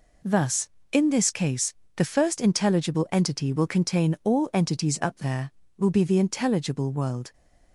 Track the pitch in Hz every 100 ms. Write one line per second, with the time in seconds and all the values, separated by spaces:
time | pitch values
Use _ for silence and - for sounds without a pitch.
0 | _ _ 196 196 135 - - - - 285
1 | 302 269 202 - 160 127 - - - -
2 | 175 - 320 - 226 - 202 180 160 156
3 | 160 190 170 147 139 135 160 185 175 180
4 | 165 165 208 254 302 190 170 151 160 143
5 | 139 - 139 131 135 - - - 196 202
6 | 175 190 190 - 254 196 147 139 135 139
7 | 135 123 123 _ _ _ _